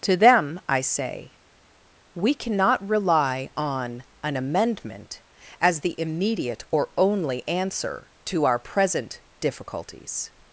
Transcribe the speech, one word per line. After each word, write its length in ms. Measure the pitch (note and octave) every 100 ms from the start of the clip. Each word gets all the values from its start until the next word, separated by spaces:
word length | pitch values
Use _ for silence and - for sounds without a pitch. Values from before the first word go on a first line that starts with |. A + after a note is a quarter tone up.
To 160 | - F#3
them 420 | A3+ A#3+ D3 F3 -
I 140 | C3+
say: 560 | C3+ - B2+ - - _ _ _ _ _ _ _ _
we 180 | F3 G#3
cannot 540 | D4 A#3+ G3+ G3 B3+ G3
rely 640 | G#3+ F#3+ D#3+ C#3 C3 C3+
on 480 | - D3+ C3+ B2 A#2+ - _
an 140 | D3+ C3+
amendment 880 | C3 E3+ A#3 A3 A2 G2+ G2 - _ _ - -
as 200 | F3+ E3
the 180 | F3 -
immediate 680 | D#3+ D#3+ G#3 G#3+ B2 A2+ -
or 200 | D#3 - -
only 500 | F#3+ G#3 D3+ B2+ -
answer 640 | F3 F#3+ - - C#2+ - _ -
to 180 | F3
our 160 | C#3+ A#2+
present 600 | - - G3 D#3 A2 - _ _
difficulties. 920 | D3+ - - E2+ - - - - - _ _